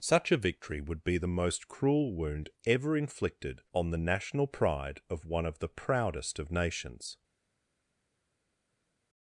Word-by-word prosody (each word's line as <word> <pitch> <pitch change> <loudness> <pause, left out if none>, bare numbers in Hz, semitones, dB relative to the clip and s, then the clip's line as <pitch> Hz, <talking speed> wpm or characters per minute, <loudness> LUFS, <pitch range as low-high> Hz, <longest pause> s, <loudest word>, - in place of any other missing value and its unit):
Such - - +5
a - - +8
victory 75 -1 -2
would 80 +2 -7
be 90 0 +2
the 90 - -2
most 90 -1 0
cruel 140 -5 +3
wound 75 -2 -4 0.2
ever 135 +7 +4
inflicted 145 -1 -3
on 85 -2 +1
the 85 - -1
national 95 +12 +1
pride 70 - 0
of - - -5
one 85 0 0
of 80 -1 -4
the - - -4
proudest - - -1
of 75 -1 -6
nations. 85 -8 -2
85 Hz, 145 wpm, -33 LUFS, 80-115 Hz, 0.2 s, a